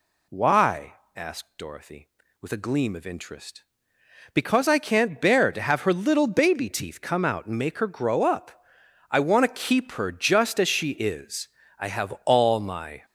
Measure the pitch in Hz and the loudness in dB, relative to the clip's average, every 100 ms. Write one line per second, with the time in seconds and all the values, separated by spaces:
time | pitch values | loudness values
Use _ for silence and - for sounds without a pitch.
0 | _ _ _ 95 123 202 156 80 71 _ | _ _ _ -2 2 4 2 0 -10 _
1 | _ - 82 - - - 80 76 - 73 | _ -12 -12 -12 -18 -16 -14 -14 -18 -20
2 | _ _ _ _ - 107 110 143 123 87 | _ _ _ _ -10 -8 -4 -2 -2 -4
3 | 90 87 - 73 - - _ _ _ _ | -8 -12 -12 -16 -18 -20 _ _ _ _
4 | _ - - - - 233 269 302 - 214 | _ -20 -4 -4 2 2 4 2 2 2
5 | 233 151 175 254 139 104 101 147 190 180 | 2 2 4 4 4 0 0 0 2 0
6 | 226 294 285 196 320 311 120 - 92 - | 2 2 4 2 2 0 -2 -6 -8 -12
7 | - 175 170 90 - 113 143 - 220 - | -6 -2 -2 -4 -6 -4 -4 -4 -6 -2
8 | 120 123 294 339 - - _ _ _ _ | -2 2 0 0 -6 -20 _ _ _ _
9 | _ 135 147 220 254 - - 254 - - | _ 0 4 2 2 -2 0 0 0 -6
10 | 95 85 - 202 226 - 180 - 160 - | -6 -2 2 2 2 0 0 0 -4 -2
11 | 107 76 67 - - _ _ _ 98 98 | -4 -4 -10 -12 -12 _ _ _ -8 -6
12 | 98 - - 123 117 110 101 87 80 73 | -6 -4 2 4 4 2 -2 -8 -10 -16
13 | _ | _